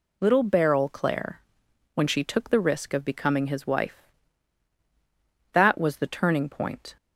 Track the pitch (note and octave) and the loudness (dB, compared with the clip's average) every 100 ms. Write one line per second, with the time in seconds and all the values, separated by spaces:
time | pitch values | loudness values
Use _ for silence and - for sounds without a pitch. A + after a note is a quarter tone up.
0 | _ _ G3+ C4 A3+ F3+ D#3+ C#3 C#3 - | _ _ 2 2 4 2 4 2 0 -2
1 | - - - - _ _ _ _ _ - | -4 -4 -8 -12 _ _ _ _ _ -4
2 | D3+ - C#3+ A3+ - A#3 E3 D3 - C#3+ | -2 -2 -2 -4 0 0 0 -2 -4 -4
3 | C#3 - D3 C#3+ C#3 C#3 - C3+ - - | -4 -2 -2 0 -2 -6 -2 -2 -4 -8
4 | _ _ _ _ _ _ _ _ _ _ | _ _ _ _ _ _ _ _ _ _
5 | _ _ _ _ _ F3 G3+ - D#3+ - | _ _ _ _ _ 4 4 4 -4 -2
6 | F3 - F3 D#3 D3 - - - - - | -6 -2 0 0 -2 -6 -8 -8 -16 -20
7 | _ | _